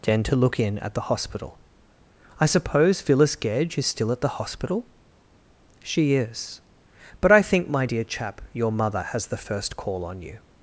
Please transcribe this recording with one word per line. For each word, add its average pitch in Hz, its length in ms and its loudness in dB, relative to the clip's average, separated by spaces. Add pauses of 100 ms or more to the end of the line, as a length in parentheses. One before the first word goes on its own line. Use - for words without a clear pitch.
Then 110 220 2
to - 120 2
look 123 240 2
in 104 200 -2
at - 160 -10
the - 120 -4
hospital. - 520 -6 (800)
I 156 80 4
suppose 170 540 2
Phyllis 147 340 4
Gedge 123 420 -2
is 135 80 -4
still - 260 -2
at 123 100 -4
the - 200 -4
hospital?" - 460 -6 (920)
"She 147 360 2
is. 113 460 -4 (600)
But 185 100 6
I 208 120 10
think, 180 260 0
my 135 160 0
dear 117 220 -2
chap, - 360 -8 (120)
your 113 180 0
mother 107 320 0
has - 240 -4
the 110 100 -6
first 101 380 -6
call 92 300 -6
on 90 160 -10
you." 90 180 -14 (240)